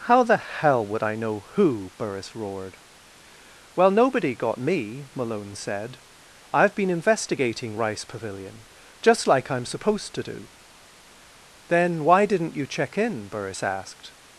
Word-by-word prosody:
"How 245 +1 +7
the 220 -4 +5
hell 140 - +1
would 110 +2 -4
I 110 0 -1
know 110 -2 -5
who?" 110 - +2
Burris 100 -4 -8
roared. 95 -4 -9 1.0
"Well, 185 +2 +7
nobody 240 - +3
got - - -2
me," 130 - -3
Malone 110 -6 -7
said. 105 +4 -8 0.5
"I've 200 +1 +5
been 200 -2 -1
investigating 135 - 0
Rice 110 -2 -3
Pavilion, 110 -1 -13 0.4
just 230 0 +5
like 135 +1 +4
I'm 125 -2 -3
supposed 210 - -3
to - - -5
do." - - -12 1.2
"Then 170 -2 +2
why 180 +5 +7
didn't 190 -6 -1
you 140 - -3
check 200 - -4
in?" 205 - -2
Burris 100 -3 -7
asked. 95 -1 -6
125 Hz, 140 wpm, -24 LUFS, -, 1.2 s, How